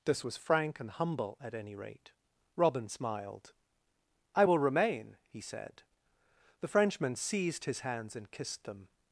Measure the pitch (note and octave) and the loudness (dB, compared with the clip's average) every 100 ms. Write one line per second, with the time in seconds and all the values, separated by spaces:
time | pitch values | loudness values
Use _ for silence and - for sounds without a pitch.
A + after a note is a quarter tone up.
0 | - C#3 B2 - - D#3+ D#3 - A2+ - | 0 0 -2 -10 2 2 2 -6 -10 -2
1 | E3+ D#3 G2+ - A#2+ A2 G#2 G2+ G#2 - | -2 0 -4 -6 -10 -8 -8 -10 -12 -14
2 | - _ _ _ _ - E3+ C3+ A2 - | -20 _ _ _ _ 4 4 4 -6 -6
3 | A#2+ G#2 G2+ G#2 - _ _ _ _ _ | -4 -4 -8 -12 -16 _ _ _ _ _
4 | _ _ _ - G3 E3+ C#3 C#3+ A3+ C3+ | _ _ _ 4 6 6 6 4 2 0
5 | A2 - _ A2+ - - G2+ - _ _ | -8 -18 _ -14 -10 -10 -10 -14 _ _
6 | _ _ _ _ _ _ E3+ G#3 G#3 - | _ _ _ _ _ _ 2 4 4 4
7 | C3+ A#2+ - G3+ F3 - - B2+ C3+ A#2 | -2 -2 -2 0 0 -2 -6 -4 -4 -4
8 | A2 A#2+ G#2 - C#3 - - G2+ F#2 _ | -6 -10 -12 -8 -8 -8 -10 -12 -14 _
9 | _ | _